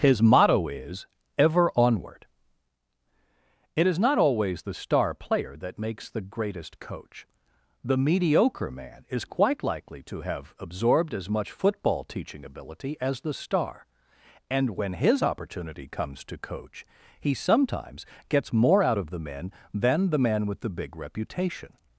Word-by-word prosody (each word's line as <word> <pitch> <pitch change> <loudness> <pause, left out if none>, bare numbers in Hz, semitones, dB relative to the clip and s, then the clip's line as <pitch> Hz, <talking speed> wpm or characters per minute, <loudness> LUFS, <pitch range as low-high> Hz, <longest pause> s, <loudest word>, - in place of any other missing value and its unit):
His 135 -6 +6
motto 110 0 +7
is, - - -9 0.3
"Ever 170 +2 +5
Onward." 120 -4 +2 1.5
It 165 - +4
is 185 -2 +2
not 255 +8 +4
always 105 - +2
the - - -6
star - - +1
player 70 - -3
that 90 +5 -10
makes 110 0 -6
the 110 -4 -6
greatest 95 -6 -7
coach. - - -13 0.6
The 130 +1 +1
mediocre 170 - +3
man 65 0 -14
is - - -5
quite - - +3
likely - - -5
to - - -10
have - - -7
absorbed 120 - +1
as 95 0 -6
much 105 -1 -2
football 200 +2 0
teaching - - -10
ability 135 - -9
as 130 0 -2
the 150 -1 -4
star; - - -3 0.6
and 135 -2 +1
when 100 -1 -4
his 90 - +3
opportunity 80 -6 -4
comes 70 0 -7
to - - -11
coach, - - -11 0.4
he 140 -2 0
sometimes 265 - +1 0.2
gets 145 -2 +1
more 125 - +6
out 115 - +3
of 95 -6 -4
the 90 - -7
men 75 +5 -8 0.2
than 140 - +2
the 150 - +2
man 110 -4 +2
with 100 -1 -5
the 115 - -3
big 90 - -8
reputation. 110 - -6
115 Hz, 155 wpm, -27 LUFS, 95-150 Hz, 1.5 s, motto